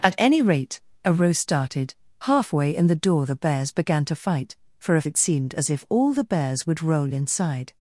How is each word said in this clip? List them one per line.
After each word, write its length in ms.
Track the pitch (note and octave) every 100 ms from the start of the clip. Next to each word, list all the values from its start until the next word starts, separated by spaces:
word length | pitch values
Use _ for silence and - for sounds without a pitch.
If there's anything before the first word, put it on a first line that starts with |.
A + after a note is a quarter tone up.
At 120 | F#3+ -
any 240 | A#3 D#4+
rate, 400 | A3+ D3 C3 - - -
a 80 | F#3+
row 180 | E3+ F3
started; 600 | E3 - D3+ C3 C#3 C3 - - _
halfway 540 | - C#4 - D3+ C#3+
in 120 | D#3 F3
the 80 |
door 320 | D#3+ G3 D#3+ C3+
the 80 |
bears 360 | C3+ E3 C#3 C#3
began 320 | - D#3+ D3+
to 100 | C#3+
fight; 400 | D#3 - D#3 C3 - - _
for 160 | -
a 120 | D#3+
it 140 | D3 -
seemed 340 | - D3 C3
as 160 | - -
if 160 | C#3+ -
all 240 | A3+ C#4
the 100 | C#4
bears 400 | A#3 F3+ C3+ C3
would 160 | - D#3+
roll 320 | D#3+ D#3 C#3
inside. 640 | C3+ C#3 - F3 C3 B2+ _ _